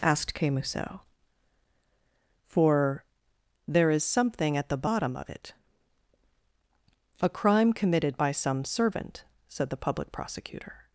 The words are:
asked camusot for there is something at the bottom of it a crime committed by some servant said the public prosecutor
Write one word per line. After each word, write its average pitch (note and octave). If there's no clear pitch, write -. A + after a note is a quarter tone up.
asked D#3
camusot -
for D3
there D#3+
is D3+
something E3+
at C#3+
the C#3+
bottom D3
of -
it -
a F3+
crime A3
committed E3
by C#3+
some C3+
servant -
said C3+
the C#3
public -
prosecutor -